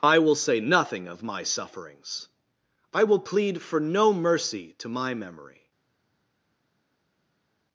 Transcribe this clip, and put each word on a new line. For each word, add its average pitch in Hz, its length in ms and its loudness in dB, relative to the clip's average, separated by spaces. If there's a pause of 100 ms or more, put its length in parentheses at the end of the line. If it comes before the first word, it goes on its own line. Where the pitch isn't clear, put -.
"I 151 140 6
will 156 180 4
say 131 240 0
nothing 113 480 0
of 87 140 -14
my 101 220 -8
sufferings; 82 840 -10 (640)
I 190 100 4
will 208 160 4
plead 196 420 -2
for 160 200 -2
no 202 320 4
mercy 165 680 -2
to - 80 -14
my 127 260 -4
memory. 82 520 -14 (2000)